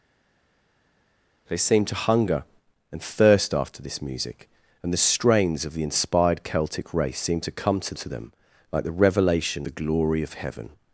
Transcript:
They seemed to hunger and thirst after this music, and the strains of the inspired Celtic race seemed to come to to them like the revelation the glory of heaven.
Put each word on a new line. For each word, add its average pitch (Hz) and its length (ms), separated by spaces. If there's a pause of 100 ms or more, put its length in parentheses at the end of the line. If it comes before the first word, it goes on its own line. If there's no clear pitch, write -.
(1500)
They 87 80
seemed 107 320
to - 60
hunger 104 500 (460)
and 80 100
thirst 104 540
after 69 280
this 69 180
music, 64 480 (340)
and 87 100
the 87 100
strains 95 640
of 76 80
the 80 100
inspired 87 600
Celtic - 500
race 73 260
seemed 85 240
to - 80
come 98 300
to - 140
to - 140
them 58 240 (400)
like 78 120
the 82 80
revelation 90 760
the 71 80
glory 80 520
of 73 120
heaven. 57 400 (180)